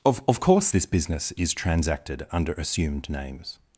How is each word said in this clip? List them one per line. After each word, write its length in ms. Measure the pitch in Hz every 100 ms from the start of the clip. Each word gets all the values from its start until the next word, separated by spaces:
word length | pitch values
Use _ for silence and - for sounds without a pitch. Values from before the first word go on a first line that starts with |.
Of 200 | 143 123 -
of 120 | 120
course 320 | - 185 202
this 160 | 95
business 480 | - 92 80 80 -
is 180 | - 85
transacted 720 | - 87 82 78 73 - 67 80
under 220 | 85 80
assumed 560 | 76 76 - 80 71 69
names. 500 | 71 67 67 - - _